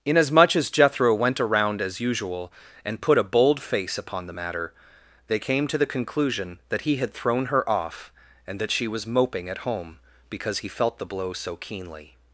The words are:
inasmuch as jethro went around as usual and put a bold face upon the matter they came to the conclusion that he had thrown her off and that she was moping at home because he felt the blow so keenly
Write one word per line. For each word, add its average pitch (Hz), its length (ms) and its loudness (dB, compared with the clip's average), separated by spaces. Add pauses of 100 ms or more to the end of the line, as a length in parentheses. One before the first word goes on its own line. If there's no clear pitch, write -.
inasmuch 156 520 6
as 160 160 0
jethro 135 420 6
went 120 260 2
around 107 420 2
as 95 180 -6
usual 98 520 -4 (320)
and 110 180 -6
put 143 180 6
a 107 40 2
bold 127 380 4
face 95 360 -4
upon 92 280 -8
the 87 80 -12
matter 87 400 -6 (560)
they 110 100 2
came 139 300 0
to 151 100 -2
the 139 80 4
conclusion 113 720 -2 (120)
that 107 120 -2
he 147 140 0
had 127 160 -4
thrown 127 340 0
her 127 220 0
off 87 440 -4 (340)
and 98 140 -8
that 107 120 -2
she 120 160 -2
was 107 180 -6
moping 113 440 0
at 95 80 -6
home 90 400 -6 (320)
because 107 300 -4
he 107 80 -10
felt 117 300 -2
the - 80 -6
blow 92 280 -6
so 87 220 -8
keenly 85 600 -14 (180)